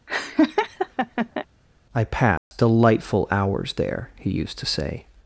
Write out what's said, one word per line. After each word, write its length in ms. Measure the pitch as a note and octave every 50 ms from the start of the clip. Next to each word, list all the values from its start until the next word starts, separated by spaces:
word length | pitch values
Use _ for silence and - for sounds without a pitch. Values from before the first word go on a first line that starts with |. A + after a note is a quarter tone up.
| _ - - - - - - - D#4 - - - A4 - - - F#4 - _ - A#3+ - _ A#3+ A#3 - _ - - _ _ _ _ _ _ _ _ _ -
"I 100 | A#2+ A2
passed 540 | - - - C3+ A2 F2+ D2 _ _ -
delightful 720 | - A#2+ A#2 A2+ A2+ A#2 A2+ A2 A2 - - - G2 - -
hours 420 | F#2+ G2+ G2 G2 G2 - - - -
there," 360 | - - - - - B2 - -
he 140 | - - G2
used 280 | F#2 E2 D#2+ - - -
to 60 | -
say. 420 | - - - D2 D2+ D#2+ - - _ _ - _